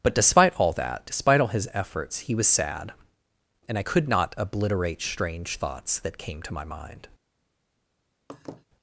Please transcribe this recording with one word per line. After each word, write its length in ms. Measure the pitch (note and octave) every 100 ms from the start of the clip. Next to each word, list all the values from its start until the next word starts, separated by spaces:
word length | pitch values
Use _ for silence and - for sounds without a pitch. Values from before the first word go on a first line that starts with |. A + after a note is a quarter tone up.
But 120 | -
despite 400 | - G#2+ - F3+ -
all 140 | F2+
that, 320 | D2+ B1 A#1+
despite 340 | - - - C#3+
all 80 | A#2
his 220 | A2 G2+
efforts, 460 | G#2 F#2+ - D2 -
he 160 | -
was 120 | A2+ A2+
sad, 440 | - D2+ D2 - - _ _ _ _ _ _ -
and 80 | G#2
I 60 |
could 260 | G2 F3+ D3
not 260 | G2+ F2 -
obliterate 640 | G2 G2+ G#2 G2 F2 D#2+
strange 560 | - - F2 E2 E2+ -
thoughts 420 | C#2+ C2 - -
that 180 | - -
came 240 | - D#2
to 100 | -
my 100 | D#2
mind. 460 | D#2 D#2 - - - _ _ _ _ _ _ _ _ _ _ _ _ - - - _ _